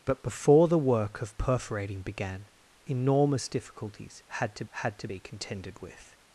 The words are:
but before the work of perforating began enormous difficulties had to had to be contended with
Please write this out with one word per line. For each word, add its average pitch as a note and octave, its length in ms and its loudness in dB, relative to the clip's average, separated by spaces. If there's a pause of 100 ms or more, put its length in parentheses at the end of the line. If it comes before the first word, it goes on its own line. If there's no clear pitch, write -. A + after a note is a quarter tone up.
but - 180 -2
before D3 440 6
the E3 120 4
work A#2 420 2
of - 160 -8
perforating G2+ 640 -2
began G2 460 -8 (380)
enormous C#3 640 2
difficulties - 800 -10
had - 280 -6
to - 140 -10
had - 280 -6
to A2+ 100 -12
be G2+ 140 -10
contended G2 640 -12
with - 360 -18 (180)